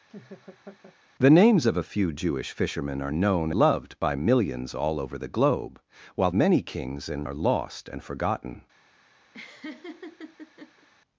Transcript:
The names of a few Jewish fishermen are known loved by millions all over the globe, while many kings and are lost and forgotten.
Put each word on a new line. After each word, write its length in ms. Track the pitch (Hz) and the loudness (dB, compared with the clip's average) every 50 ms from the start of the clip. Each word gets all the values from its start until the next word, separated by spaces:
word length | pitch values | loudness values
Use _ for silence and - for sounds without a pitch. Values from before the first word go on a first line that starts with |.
| _ _ - 196 120 - 196 180 _ - 185 _ _ 202 202 _ - - _ _ _ _ _ _ | _ _ -20 -20 -18 -18 -20 -20 _ -20 -20 _ _ -20 -20 _ -20 -20 _ _ _ _ _ _
The 100 | 127 139 | 6 8
names 360 | 151 170 202 240 226 175 131 | 8 10 8 8 6 6 4
of 100 | 117 82 | 2 2
a 60 | 87 | 0
few 300 | 80 - - 104 98 85 | -4 -4 -2 0 0 0
Jewish 400 | 76 73 92 85 69 65 64 - | 0 -2 -2 -2 -2 -2 -6 -8
fishermen 500 | - - 98 82 - 82 71 69 69 67 | -4 -4 -4 -4 -2 -4 -4 -4 -4 -4
are 80 | 69 71 | -4 -2
known 400 | 73 80 98 104 95 87 80 80 80 | 0 0 2 2 2 0 0 0 2
loved 460 | 101 139 156 117 71 64 - - _ | 2 2 2 2 -2 -4 -12 -8 _
by 160 | - 76 71 | -2 -2 -2
millions 580 | 69 76 101 127 127 104 76 64 62 64 64 - | 0 2 2 2 2 2 -2 -4 -6 -8 -8 -6
all 260 | 64 73 78 80 76 | -4 -2 -2 -2 -2
over 200 | 69 64 71 65 | -4 -6 -8 -10
the 100 | 65 65 | -10 -6
globe, 500 | 71 107 131 147 117 71 57 57 67 - _ _ _ - - - _ | -2 0 2 2 0 -2 -6 -10 -14 -20 _ _ _ -20 -20 -12 _
while 160 | - 95 90 87 | 0 0 2 4
many 260 | 98 147 196 190 131 | 4 4 6 4 2
kings 480 | 85 - - 85 67 64 67 71 - - | 2 -2 -8 -6 -6 -6 -8 -8 -6 -6
and 200 | 76 71 | -6 -6
are 120 | 73 67 71 | -6 -6 -4
lost 560 | 73 85 120 123 82 58 - - - - - | -2 0 0 0 0 -2 -6 -12 -16 -14 -12
and 120 | - - | -12 -12
forgotten. 600 | - - 71 69 85 95 107 - - 64 60 - - _ _ _ _ _ _ _ _ _ _ _ _ _ _ - - - - - - 311 254 - - 359 349 - 370 330 - _ 320 - _ - 311 _ _ - 311 _ _ _ _ _ _ _ _ _ _ | -10 -10 -6 -4 -2 -2 -2 -4 -6 -12 -12 -12 -16 _ _ _ _ _ _ _ _ _ _ _ _ _ _ -20 -20 -20 -20 -16 -14 -14 -14 -14 -16 -16 -16 -14 -16 -18 -16 _ -20 -20 _ -20 -20 _ _ -20 -20 _ _ _ _ _ _ _ _ _ _